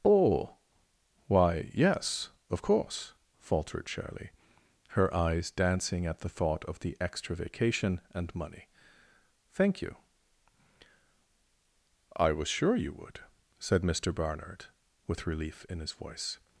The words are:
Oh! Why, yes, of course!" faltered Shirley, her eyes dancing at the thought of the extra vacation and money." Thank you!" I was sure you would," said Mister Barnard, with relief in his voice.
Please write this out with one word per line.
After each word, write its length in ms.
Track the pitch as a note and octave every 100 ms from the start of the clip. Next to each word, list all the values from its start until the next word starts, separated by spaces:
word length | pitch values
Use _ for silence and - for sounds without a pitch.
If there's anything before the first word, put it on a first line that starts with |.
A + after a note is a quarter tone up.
Oh! 520 | G#3 G3+ D#3 D2 - - _ _ _ _ _ _ -
Why, 440 | G2 F2 E2 -
yes, 560 | - F3 - - - - _ _
of 140 | -
course!" 500 | - G#3 - - - _ _ _
faltered 480 | - E2 - - -
Shirley, 440 | - - - - _ _ _ _ _ _
her 240 | - F#2+
eyes 380 | E2+ E2 E2 E2+
dancing 560 | - F2+ F#2 - F2+ F2
at 120 | D#2+
the 100 | E2+
thought 360 | - E2 D#2
of 140 | - E2
the 180 | F2 -
extra 360 | F2+ - -
vacation 680 | E2+ E2+ - A#2 - G2+ F2+ _
and 220 | F#2 F2
money." 340 | F2+ D#2 E2+ - _ _ _ _ _ _ _ _
Thank 280 | - G3 F#3+
you!" 180 | - - _ _ _ _ _ _ _ _ - _ _ _ _ _ _ _ _ _ _ _ _ -
I 140 | D#2+
was 160 | D2+ D2+
sure 280 | - E3
you 180 | A#3+ C#2+
would," 260 | - - - - _ _ _
said 240 | - F#2+
Mister 280 | F2+ D#2+ F#2
Barnard, 540 | E2 D#2+ D2+ - G2 - _ _ _
with 220 | - E2 -
relief 400 | D#2+ D#2 - -
in 100 | F2
his 120 | D#2
voice. 480 | - D#2 D#2+ - - _ _